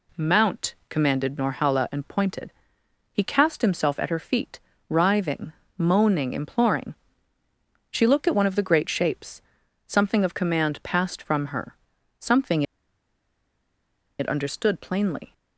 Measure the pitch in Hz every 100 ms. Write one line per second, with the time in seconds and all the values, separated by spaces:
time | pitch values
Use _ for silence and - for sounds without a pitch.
0 | _ - 156 190 220 - - - _ 156
1 | 147 135 135 143 135 131 147 135 123 143
2 | - - 196 - - _ _ _ _ _
3 | _ - 196 - 311 - 214 180 147 143
4 | - 165 - 240 - - _ _ _ 160
5 | 185 208 175 - 160 - _ - 170 190
6 | 214 175 131 143 147 - 233 151 - -
7 | _ _ _ _ _ _ _ _ _ -
8 | 226 285 - 208 196 190 190 160 - -
9 | 175 - - - _ _ _ _ _ 202
10 | 202 208 185 - 175 165 156 143 - 175
11 | 180 - - 147 143 135 - _ _ _
12 | _ _ - 254 - 160 143 _ _ _
13 | _ _ _ _ _ _ _ _ _ _
14 | _ - 269 147 143 - 220 180 - 190
15 | 202 143 - _ _